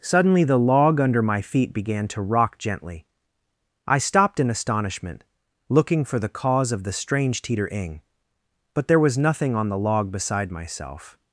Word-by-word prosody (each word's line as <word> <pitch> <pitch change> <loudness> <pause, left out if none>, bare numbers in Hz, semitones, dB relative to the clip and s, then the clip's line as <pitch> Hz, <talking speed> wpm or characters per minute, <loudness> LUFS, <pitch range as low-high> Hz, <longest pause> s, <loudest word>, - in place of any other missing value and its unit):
Suddenly 180 0 +4
the 135 -4 +3
log 140 +5 +4
under 125 -4 +2
my 105 -2 -1
feet 130 +3 -1
began 105 0 -4
to 105 - -7
rock 115 +2 +1
gently. 85 0 -8 0.8
I 135 +2 +3
stopped 195 +7 +3
in 135 -4 +2
astonishment, 105 -6 -4 0.5
looking 155 +3 +2
for 125 -1 -4
the 110 - -4
cause 130 -1 0
of 95 -5 -5
the 100 - -6
strange 135 +1 -2
teeter 105 -5 -3
ing; 85 -7 -9 0.7
but 150 - -2
there 165 -1 +6
was 150 -5 +3
nothing 145 -4 0
on 110 0 -1
the 100 -1 -4
log 105 -1 0
beside 100 -1 -3
myself. 85 0 -12
120 Hz, 170 wpm, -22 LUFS, 100-140 Hz, 0.8 s, there